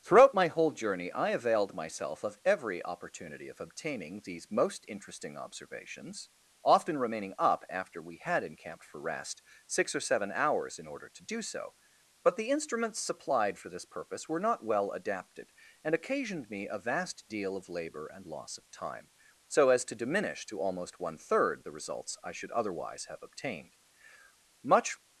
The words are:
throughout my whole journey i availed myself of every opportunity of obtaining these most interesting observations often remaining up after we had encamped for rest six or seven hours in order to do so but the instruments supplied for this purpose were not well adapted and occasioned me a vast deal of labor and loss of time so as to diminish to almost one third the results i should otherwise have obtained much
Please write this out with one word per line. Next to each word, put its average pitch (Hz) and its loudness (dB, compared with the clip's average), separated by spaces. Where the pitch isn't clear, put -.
throughout 262 12
my 185 4
whole 156 4
journey 98 -2
i 156 0
availed 113 2
myself 82 -6
of 107 -6
every 135 2
opportunity 76 -10
of 67 -12
obtaining 87 -8
these 85 -12
most 147 2
interesting 92 -12
observations - -12
often 165 6
remaining 110 -2
up 113 4
after 90 -6
we 85 -12
had 165 0
encamped 80 -12
for - -16
rest 73 -6
six - 0
or 147 -2
seven 101 0
hours 104 0
in 80 -12
order 73 -12
to - -20
do 220 -6
so - -10
but - 6
the 220 -4
instruments 233 0
supplied 107 0
for 98 -12
this 87 -10
purpose - -10
were 160 -2
not 208 0
well 104 2
adapted 92 -6
and 156 2
occasioned 196 -4
me 101 -6
a 107 -6
vast 139 -4
deal 98 -2
of 92 -10
labor 82 -6
and 92 -16
loss 73 -10
of - -20
time 69 -10
so 143 8
as 123 6
to - -8
diminish 117 -2
to 107 -8
almost 90 -2
one 82 -6
third 98 2
the 82 -12
results 73 -8
i 90 -8
should - -10
otherwise 82 -4
have - -12
obtained - -10
much 190 4